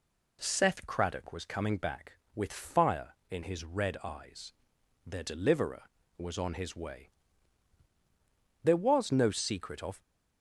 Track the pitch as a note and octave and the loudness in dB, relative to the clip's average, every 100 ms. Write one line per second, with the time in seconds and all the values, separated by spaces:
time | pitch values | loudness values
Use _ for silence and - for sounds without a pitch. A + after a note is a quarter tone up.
0 | _ _ _ _ - - F#3+ - - - | _ _ _ _ -4 4 4 2 -6 0
1 | F#2+ - - E2+ - - G#2 G2+ E2+ C2+ | 2 0 -8 -12 -6 -2 0 0 -2 -4
2 | - - _ - - - - - D#3+ D#2+ | -12 -20 _ -4 -4 -6 0 4 4 2
3 | A#1+ _ _ F2+ E2 F2 E2 F2+ G2+ F2 | -6 _ _ -8 -6 -6 -4 0 0 -2
4 | F2 D2 C2 - - _ _ _ _ _ | -8 -10 -14 -16 -18 _ _ _ _ _
5 | - F2+ D#2+ D#2 G#2 D#3+ E2+ B1+ - _ | -8 -6 -6 0 4 4 2 -2 -18 _
6 | _ - F2 E2 F2+ E2+ F2+ F2 D#2+ B1+ | _ -10 -6 -2 -4 -4 -6 -6 -10 -10
7 | - _ _ _ _ _ _ _ _ _ | -18 _ _ _ _ _ _ _ _ _
8 | _ _ _ _ _ _ D3+ E3+ A3 C#4+ | _ _ _ _ _ _ 4 4 6 4
9 | - C3 A#2 - - F#2+ - - E2+ - | 4 4 4 2 -2 -4 -6 -8 -8 -10
10 | _ _ _ _ | _ _ _ _